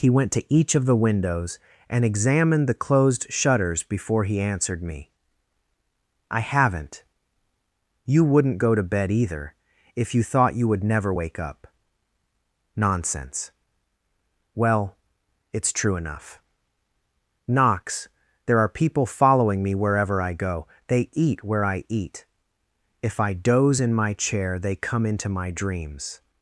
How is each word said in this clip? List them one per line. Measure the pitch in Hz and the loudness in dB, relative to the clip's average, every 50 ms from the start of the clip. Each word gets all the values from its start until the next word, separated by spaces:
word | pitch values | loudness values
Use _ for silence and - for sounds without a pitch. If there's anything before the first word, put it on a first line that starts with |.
He | - 127 | 4 4
went | 123 135 131 101 | 4 4 2 0
to | - 113 - _ 139 | -2 -4 -2 _ 4
each | 156 156 - - | 4 4 4 0
of | 147 127 | 0 2
the | 131 123 | 2 2
windows | 113 113 113 104 101 92 90 85 85 85 87 - - _ _ _ _ _ | 4 4 2 2 0 0 -2 -2 -4 -4 -6 -10 -14 _ _ _ _ _
and | _ - 120 120 | _ -2 0 0
examined | 113 104 104 107 131 139 160 165 165 160 151 147 | 0 0 0 0 2 2 2 2 2 2 2 2
the | 123 113 _ | 0 -2 _
closed | - - 143 135 135 135 127 120 - - | -2 2 2 4 4 4 2 0 -6 -8
shutters | - - - 143 131 113 95 87 85 - - | -6 -2 0 2 2 2 0 -2 -2 -4 -4
before | _ 104 98 - - 110 110 104 | _ -8 -6 -2 -2 0 0 0
he | 98 104 101 | 0 -2 -2
answered | 98 104 101 90 - - 92 85 | -2 -4 -4 -4 -4 -6 -6 -6
me. | 87 85 78 73 73 _ _ _ _ _ _ _ _ _ _ _ _ _ _ _ _ _ _ _ _ _ _ _ _ _ | -8 -10 -10 -12 -14 _ _ _ _ _ _ _ _ _ _ _ _ _ _ _ _ _ _ _ _ _ _ _ _ _
"I | - 117 | -4 -4
haven't. | 110 - 139 143 135 120 90 80 73 - - - _ _ _ _ _ _ _ _ _ _ _ _ _ _ _ _ _ _ _ _ _ | -4 0 2 2 2 2 0 -4 -8 -10 -16 -20 _ _ _ _ _ _ _ _ _ _ _ _ _ _ _ _ _ _ _ _ _
You | 123 139 160 165 | 0 2 4 4
wouldn't | 147 139 147 139 135 113 | 6 4 4 4 4 0
go | 95 120 113 113 | 0 2 2 2
to | 107 | 2
bed | 95 90 104 101 98 92 | 0 0 -2 -2 0 0
either; | 104 117 120 92 82 73 73 71 _ _ _ _ _ _ _ _ _ | 0 0 0 -2 -4 -10 -10 -14 _ _ _ _ _ _ _ _ _
if | 123 117 - - | -6 -6 0 0
you | 120 110 | 0 0
thought | - - 135 127 117 71 | 0 2 2 2 2 2
you | 117 120 | -2 0
would | 113 107 92 98 | 0 0 0 0
never | 107 110 110 98 101 | 0 0 0 0 -2
wake | 92 90 85 80 _ - | -2 -2 -4 -6 _ -8
up." | 82 73 67 _ - _ _ _ _ _ _ _ _ _ _ _ _ _ _ _ _ _ _ _ _ _ _ | -10 -10 -10 _ -20 _ _ _ _ _ _ _ _ _ _ _ _ _ _ _ _ _ _ _ _ _ _
"Nonsense." | 107 107 101 95 87 87 - - 76 67 67 - - - - _ _ _ _ _ _ _ _ _ _ _ _ _ _ _ _ _ _ _ _ _ | -2 0 0 0 -2 -4 -6 -8 -8 -10 -10 -12 -12 -12 -12 _ _ _ _ _ _ _ _ _ _ _ _ _ _ _ _ _ _ _ _ _
"Well, | 107 117 113 113 107 101 98 - _ _ _ _ _ _ _ _ _ _ _ | 0 2 2 2 2 0 -4 -10 _ _ _ _ _ _ _ _ _ _ _
it's | - 110 - - - - | -8 -4 -4 -4 -4 0
true | - 107 95 | 0 0 0
enough. | 87 85 78 76 - - - - _ _ _ _ _ _ _ _ _ _ _ _ _ _ _ _ _ _ _ _ _ _ - | 0 -4 -8 -10 -12 -16 -20 -20 _ _ _ _ _ _ _ _ _ _ _ _ _ _ _ _ _ _ _ _ _ _ -2
Knox, | 123 135 131 120 101 90 _ - - - - _ _ _ _ _ _ _ _ | 0 2 4 2 2 0 _ -10 -10 -10 -12 _ _ _ _ _ _ _ _
there | - 120 113 | 2 2 2
are | 110 104 | 2 2
people | _ - 160 151 - 147 131 | _ -2 -2 0 0 -2 -2
following | - - - 139 135 135 131 117 107 98 95 98 | -2 2 4 4 6 6 6 4 2 2 0 0
me | 98 98 | 0 0
wherever | 98 104 104 101 104 104 95 101 95 | 0 0 0 2 0 0 0 0 -2
I | 90 90 | -2 -4
go; | 87 82 98 92 87 80 76 _ - _ _ | -4 -4 -4 -4 -4 -6 -8 _ -20 _ _
they | - 127 123 113 _ | -2 0 0 0 _
eat | _ - 165 156 110 - | _ 0 0 0 0 -2
where | - 101 110 104 104 | -4 -4 -2 0 0
I | 98 95 90 - _ | 0 -2 -4 -6 _
eat; | 110 110 92 - - - _ _ _ _ _ _ _ _ _ _ _ _ _ _ _ _ | -4 -4 -4 -6 -10 -20 _ _ _ _ _ _ _ _ _ _ _ _ _ _ _ _
if | - 110 - - | -6 -4 -2 -2
I | 107 101 | -2 -2
doze | 95 90 - 120 120 127 139 143 139 127 | -2 0 2 2 4 4 4 4 2 2
in | 131 117 113 | 2 2 2
my | 110 107 104 104 | 2 0 0 -2
chair | - - - - 101 95 92 92 92 | -4 -4 -4 -2 -2 -2 -2 -4 -4
they | 92 98 98 | -4 -4 -4
come | - - - - 117 113 | -4 -4 -4 -2 -2 0
into | 107 110 101 - | 0 -2 -2 -4
my | 101 98 92 90 90 | -4 -4 -4 -6 -6
dreams!" | 87 82 98 98 92 87 78 73 73 69 - - - - _ _ _ _ | -6 -4 -4 -4 -4 -6 -8 -10 -12 -12 -12 -14 -14 -16 _ _ _ _